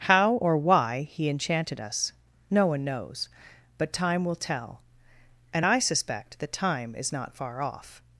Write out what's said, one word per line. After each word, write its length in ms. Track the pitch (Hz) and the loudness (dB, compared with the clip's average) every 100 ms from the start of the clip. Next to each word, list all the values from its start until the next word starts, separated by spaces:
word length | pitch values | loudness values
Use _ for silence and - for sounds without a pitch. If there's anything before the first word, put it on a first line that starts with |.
How 360 | - 190 208 240 | 6 6 6 4
or 160 | 175 156 | 2 2
why 520 | 156 185 117 127 151 | 6 4 4 -4 -6
he 180 | - 151 | -4 -2
enchanted 520 | 143 - 165 160 127 | -2 0 -2 -2 -8
us, 320 | 107 - - _ _ _ _ | -8 -6 -6 _ _ _ _
no 160 | 202 190 | 4 4
one 160 | 143 | 2
knows, 440 | 139 127 87 - - - - - _ - | -2 -6 -8 -10 -12 -12 -20 -20 _ -6
but 140 | 156 | -4
time 320 | - 175 175 | 0 0 0
will 120 | 175 170 | 0 -4
tell, 440 | - 139 117 - _ - - - - _ _ | -4 -4 -6 -16 _ -20 -20 -20 -20 _ _
and 140 | 170 | 0
I 140 | 180 247 | 2 2
suspect 600 | - 156 - 110 - - | 2 -2 -4 -8 -10 -10
that 120 | 151 | -10
time 420 | - 190 139 117 | -2 -2 -2 -6
is 200 | 113 - | -8 -6
not 200 | 139 120 | -6 -8
far 280 | - 127 123 | -8 -10 -4
off. 400 | 139 - - - _ | -6 -6 -18 -20 _